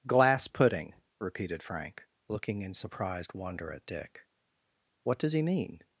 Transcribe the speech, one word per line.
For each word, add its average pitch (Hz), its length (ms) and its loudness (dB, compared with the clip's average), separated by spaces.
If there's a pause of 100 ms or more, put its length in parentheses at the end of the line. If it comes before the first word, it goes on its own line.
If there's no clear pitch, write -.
"Glass 131 400 6
pudding!" 104 480 2 (240)
repeated 90 420 -6
Frank, - 460 -10 (200)
looking 104 360 -4
in 95 100 -8
surprised 92 640 -6
wonder 90 360 -6
at - 140 -12
Dick. - 400 -10 (800)
"What 123 160 0
does 156 140 0
he 156 100 2
mean?" 160 400 -2 (160)